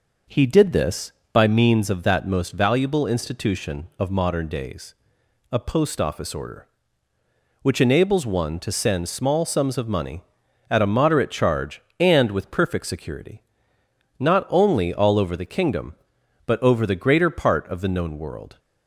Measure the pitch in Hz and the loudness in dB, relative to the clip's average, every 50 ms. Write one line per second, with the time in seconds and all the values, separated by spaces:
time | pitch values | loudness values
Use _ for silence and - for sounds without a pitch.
0 | _ _ _ _ _ _ - 151 139 123 131 196 208 180 135 82 65 85 - - | _ _ _ _ _ _ 0 0 0 6 6 4 4 6 2 0 0 0 -4 -6
1 | - - _ _ _ _ _ 113 110 107 107 113 117 117 117 110 101 98 98 90 | -12 -14 _ _ _ _ _ 4 4 6 6 6 6 6 4 4 2 0 -4 -2
2 | 85 104 92 87 - 95 95 90 87 - - 90 101 101 117 131 135 135 147 151 | 0 0 0 0 0 -2 -2 -2 -2 -4 -2 -2 0 2 2 0 -2 -2 -2 -2
3 | 139 98 117 120 - - 120 - - 113 95 - - 82 73 71 82 - _ - | 0 0 -2 -4 -4 -8 -12 -4 -2 -2 -2 -2 -4 -8 -8 -8 -10 -14 _ -6
4 | 101 90 98 95 90 90 85 85 80 76 78 71 65 64 - 87 - - _ _ | -4 -2 0 0 0 0 -2 -2 -6 -6 -6 -8 -8 -10 -12 -16 -20 -20 _ _
5 | _ _ _ _ _ _ _ _ _ _ - 120 - - - 160 156 - - - | _ _ _ _ _ _ _ _ _ _ -6 -6 -6 -2 -2 -2 -2 -2 -2 -4
6 | 92 76 - - 73 - - 78 64 60 55 - - _ _ _ _ _ _ _ | -4 -4 -4 -8 -12 -10 -10 -10 -10 -10 -12 -16 -20 _ _ _ _ _ _ _
7 | _ _ _ _ _ _ _ _ _ _ _ _ _ 139 123 - 135 120 131 160 | _ _ _ _ _ _ _ _ _ _ _ _ _ -2 2 2 4 4 6 4
8 | 190 196 208 185 135 113 92 90 82 76 80 85 - 113 - - - 120 98 87 | 4 2 0 -2 -2 -2 -2 -2 -2 -2 -6 -6 -8 -6 -6 -2 -2 -2 -2 -2
9 | 87 - - - 123 135 147 160 165 - - 156 139 135 123 135 117 113 104 85 | -4 -6 -6 -4 -2 -2 0 0 -2 -2 -2 -2 -2 0 -2 -4 -4 -4 -4 -4
10 | 69 65 69 90 _ _ _ _ _ _ _ _ _ _ 120 110 104 98 104 123 | -4 -6 -10 -14 _ _ _ _ _ _ _ _ _ _ 0 0 2 2 2 2
11 | 143 160 160 139 107 - - - 120 90 78 69 67 76 - - _ _ _ _ | 2 2 2 2 0 -2 -2 -2 0 0 0 0 -4 -8 -12 -18 _ _ _ _
12 | 170 185 170 143 123 104 101 98 - _ - - 170 - - 101 - - - 85 | 2 4 4 4 2 2 -2 -6 -6 _ -2 -2 -2 -2 -2 -8 -6 -8 -10 -10
13 | - - 73 65 - - - - _ _ _ _ _ _ _ _ _ _ _ _ | -10 -12 -12 -12 -12 -16 -20 -20 _ _ _ _ _ _ _ _ _ _ _ _
14 | _ _ _ _ 127 156 180 196 175 - - 170 202 208 165 110 87 87 - - | _ _ _ _ 0 2 2 2 0 0 2 4 4 4 4 2 0 -2 0 2
15 | 101 104 104 104 101 85 87 85 90 - - - 185 151 104 76 60 67 80 _ | 2 4 4 2 2 0 -4 -8 -8 -6 -2 -2 0 0 0 -2 -6 -10 -16 _
16 | _ _ _ _ _ _ _ _ _ - 117 - - 127 127 113 113 95 98 87 | _ _ _ _ _ _ _ _ _ -2 -2 2 4 4 4 4 2 -2 -2 0
17 | - 127 143 160 175 165 - - - 120 87 76 - - 95 87 95 95 90 90 | 2 2 2 2 2 0 -2 0 0 2 2 2 -2 -6 -8 -4 -2 -2 -2 -2
18 | 87 82 76 73 78 71 62 53 52 50 - _ _ _ _ _ _ | -4 -4 -6 -8 -10 -10 -10 -12 -16 -18 -20 _ _ _ _ _ _